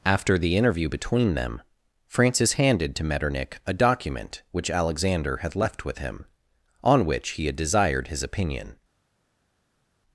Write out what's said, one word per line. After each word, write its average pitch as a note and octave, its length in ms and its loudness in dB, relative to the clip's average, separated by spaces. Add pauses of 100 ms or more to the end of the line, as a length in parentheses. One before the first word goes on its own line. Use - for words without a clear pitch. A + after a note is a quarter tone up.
After F#2+ 340 4
the E2+ 180 2
interview F2 320 2
between G#2+ 460 0
them A#1+ 260 -4 (460)
Francis B2 480 2
handed G2 420 2
to E2 80 -2
Metternich C#2+ 600 -2
a F#2+ 80 -2
document F2 680 0 (100)
which F2 180 -4
Alexander E2 680 0
had D#2+ 200 -6
left G#2 280 -2
with C2 140 -6
him, A#1+ 260 -8 (580)
on B2 220 4
which C2+ 260 -2
he D#2 160 -2
had C#2 100 -2
desired D#2 500 2
his C#2+ 160 -6
opinion. C#2+ 560 -6 (1400)